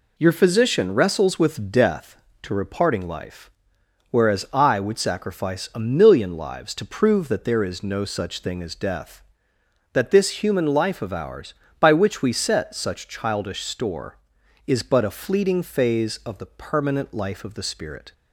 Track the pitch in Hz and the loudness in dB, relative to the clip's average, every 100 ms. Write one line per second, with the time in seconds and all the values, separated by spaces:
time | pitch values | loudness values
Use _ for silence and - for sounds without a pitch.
0 | _ _ 165 165 185 185 - - 92 98 | _ _ 2 4 4 4 2 0 -2 2
1 | 185 - 190 - 156 - 101 120 110 73 | 0 2 0 2 0 0 0 4 4 2
2 | - - _ _ - 101 92 - 175 107 | -14 -20 _ _ -6 -4 -4 0 0 0
3 | 90 78 - - - _ _ _ _ _ | -6 -10 -12 -18 -20 _ _ _ _ _
4 | _ 123 110 101 - 135 143 104 101 110 | _ 2 4 2 -2 2 4 2 -4 -4
5 | - 90 98 - 95 92 - 120 113 139 | -4 -4 -8 -8 -6 -6 -10 -6 -2 6
6 | 220 160 92 82 73 65 - - 104 - | 8 8 2 -6 -8 -10 -12 -12 -12 0
7 | 214 208 147 104 - 117 95 90 101 98 | 2 2 0 -4 0 0 0 -4 -4 -4
8 | 101 - 87 - - 90 85 - 101 85 | -4 -6 -6 -6 -8 -8 -10 -8 -6 -6
9 | - - _ _ _ _ _ _ _ 131 | -10 -20 _ _ _ _ _ _ _ -2
10 | 123 196 190 - 214 190 156 143 185 - | 4 4 4 -4 -2 0 2 0 0 -4
11 | 95 90 69 67 - _ _ _ 160 156 | -8 -8 -8 -12 -16 _ _ _ 6 6
12 | 202 - 131 110 - 196 - - 104 90 | 4 2 -2 0 0 -2 -2 -8 -6 -8
13 | - - 113 107 98 92 - - 113 80 | -12 -8 -4 -4 -6 -8 -10 -6 -6 -6
14 | 50 - _ _ _ _ - 123 - 131 | -12 -18 _ _ _ _ -2 -2 2 2
15 | 107 - - 196 190 180 170 - 123 113 | 2 -6 -4 -2 0 -2 -2 -2 0 0
16 | 110 - - 101 - - - 151 143 139 | -2 -6 -12 -12 -16 -18 -6 -4 -2 -4
17 | 131 110 98 98 104 107 - - 78 71 | -6 -6 -6 -8 -12 -10 -10 -10 -12 -14
18 | - _ _ | -18 _ _